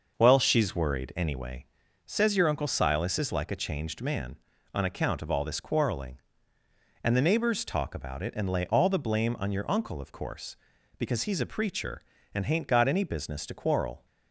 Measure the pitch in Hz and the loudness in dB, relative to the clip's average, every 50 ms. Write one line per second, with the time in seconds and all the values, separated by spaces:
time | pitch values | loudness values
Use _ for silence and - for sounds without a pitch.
0 | _ _ _ _ 113 123 135 135 - - - 120 107 90 - 90 80 76 71 65 | _ _ _ _ 8 8 8 8 4 4 4 4 2 2 2 0 0 0 0 -2
1 | 65 67 - - 87 78 71 65 62 62 64 64 - _ _ _ _ _ _ _ | -4 -6 -4 -2 -2 -2 -2 -4 -6 -8 -8 -10 -12 _ _ _ _ _ _ _
2 | _ - - - 208 214 202 196 175 156 151 - 147 143 - - 92 76 76 76 | _ -8 -2 0 0 2 4 4 2 2 2 0 -2 -2 0 2 2 2 2 2
3 | 85 90 - - 76 - - 76 76 - 101 - - - 76 73 78 80 - - | 0 0 0 -2 -2 0 0 -2 -2 -2 -4 -6 -4 -4 -4 -4 -4 -6 -6 -6
4 | 117 143 151 101 64 62 67 - _ _ _ _ _ _ - - 95 92 - - | -4 -4 -4 -4 -6 -8 -10 -14 _ _ _ _ _ _ -4 -2 -2 -2 -2 -2
5 | 165 131 85 78 - 76 80 71 71 78 76 - - - 156 156 147 123 87 69 | -2 -2 0 -2 -2 -2 0 0 0 -2 -6 -8 -6 -2 0 0 0 0 -2 -4
6 | 67 64 64 - _ _ _ _ _ _ _ _ _ _ _ _ _ _ _ _ | -6 -8 -10 -16 _ _ _ _ _ _ _ _ _ _ _ _ _ _ _ _
7 | - 117 120 127 139 165 202 233 233 240 220 143 - - - 82 69 - - 78 | 0 2 4 4 4 4 4 4 2 0 -2 -2 -4 -2 -2 -2 -2 -2 -6 -8
8 | 69 65 65 67 90 - - 107 104 95 92 90 90 - 104 123 160 190 190 170 | -8 -8 -6 -6 -6 -6 -4 -2 0 0 2 0 0 2 2 2 4 4 2 0
9 | - 110 107 110 113 117 123 - 98 101 101 98 - - 170 226 226 - 85 71 | 0 0 0 2 2 0 0 -2 -2 -2 -2 -2 -2 0 -2 -2 -2 -4 -6 -6
10 | 67 - - - 76 57 55 - - - - _ _ _ _ _ _ _ _ _ | -6 -8 -8 -8 -8 -8 -6 -10 -14 -14 -16 _ _ _ _ _ _ _ _ _
11 | 131 - 123 - - 214 202 165 190 - - - 220 196 - - - 64 62 - | -4 -2 -2 -4 -2 -2 -2 -2 -2 -4 -2 -2 -2 -2 -2 -4 -6 -6 -8 -10
12 | _ _ _ _ _ _ - 104 95 107 156 160 147 - 123 120 120 127 156 190 | _ _ _ _ _ _ -6 -4 0 0 0 -2 2 4 4 4 6 4 2 0
13 | 202 - - 76 - - 76 76 - - - - - 156 151 110 71 60 60 - | 0 -2 -2 -4 -4 -4 -6 -6 -6 -10 -12 -4 -2 0 0 0 0 -2 -6 -10
14 | _ _ _ _ _ _ | _ _ _ _ _ _